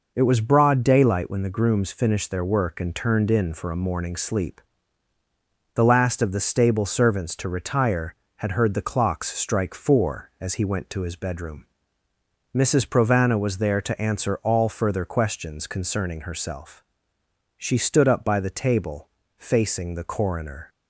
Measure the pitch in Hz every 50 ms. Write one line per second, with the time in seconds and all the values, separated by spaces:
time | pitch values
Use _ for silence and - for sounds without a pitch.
0 | _ _ _ - 131 117 127 113 107 117 143 147 147 143 139 131 117 135 131 135
1 | 139 120 95 90 87 - 101 98 95 98 92 107 113 117 110 101 95 - - -
2 | 123 110 107 101 - - 95 92 90 92 107 104 92 82 - - 90 87 82 -
3 | - 117 113 110 107 101 113 107 95 82 78 - - 87 82 87 92 92 90 87
4 | 85 87 87 - - - 113 107 90 71 _ - _ _ _ _ _ _ _ _
5 | _ _ _ _ _ _ _ _ _ _ _ _ _ _ _ 117 117 117 120 123
6 | 123 123 - - 117 98 92 101 - - - 127 120 120 110 107 101 92 - -
7 | 120 117 101 98 87 80 - - - 92 87 90 - - - 139 131 117 95 85
8 | 80 82 - _ _ _ _ _ - 104 92 117 117 107 95 101 - - - 131
9 | 117 98 78 - - - - - - - 117 98 95 90 - - - - 143 123
10 | 92 76 65 53 - _ _ _ 90 92 - - 107 95 101 92 - _ - 98
11 | 92 87 87 _ - 92 87 85 85 80 76 73 - _ _ _ _ _ _ _
12 | _ _ _ _ _ _ _ _ _ _ - 123 135 - - 139 - - - 127
13 | 113 110 123 127 127 120 117 104 101 104 92 92 110 104 101 101 - - 113 -
14 | 107 110 107 98 - 101 98 - - 110 113 113 113 110 - - 113 107 92 95
15 | 87 _ - 123 113 104 - - - 80 76 76 - - - 98 90 - - 104
16 | 95 90 82 80 73 87 82 - - 87 73 69 73 - - _ _ _ _ _
17 | _ _ _ _ _ _ _ _ _ _ _ _ - - 127 120 - - - 156
18 | 139 135 120 - - 104 104 101 95 95 - - - 131 123 110 87 80 73 73
19 | - _ _ _ _ _ _ _ - - 131 117 110 - - - 87 87 85 85
20 | 85 - - - 107 95 87 82 78 73 69 71 80 - _ _ _